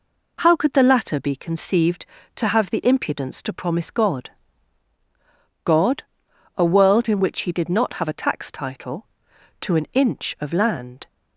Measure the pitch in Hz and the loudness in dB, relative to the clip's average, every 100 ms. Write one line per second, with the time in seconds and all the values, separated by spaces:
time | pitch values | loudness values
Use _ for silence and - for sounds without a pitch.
0 | _ _ _ - 339 339 285 285 254 254 | _ _ _ 0 2 4 2 4 4 4
1 | - 143 143 139 - 165 - 180 165 175 | 0 -4 -2 -4 -6 -4 0 2 2 -2
2 | - - _ - 214 220 202 220 240 262 | -14 -20 _ -4 0 0 0 0 2 0
3 | - 147 131 - - 180 180 165 - - | -2 -4 -6 -4 -6 -4 -2 -2 -2 -2
4 | 214 135 - _ _ _ _ _ _ _ | -2 -2 -10 _ _ _ _ _ _ _
5 | _ _ _ _ _ _ - 160 196 277 | _ _ _ _ _ _ 0 2 2 -2
6 | _ _ _ _ _ - 196 190 190 214 | _ _ _ _ _ 0 2 6 6 4
7 | 233 202 190 - - 196 165 190 240 - | 2 0 0 -2 -4 -4 -2 -2 -2 -4
8 | 160 - - - - - 131 127 127 160 | -6 -2 -4 -4 -8 -8 -10 -10 -10 -10
9 | _ _ _ _ _ _ - 165 156 262 | _ _ _ _ _ _ 0 0 0 0
10 | 262 143 - - 147 170 220 147 123 127 | 2 0 -8 -8 -4 0 0 -2 -10 -16
11 | - _ _ | -20 _ _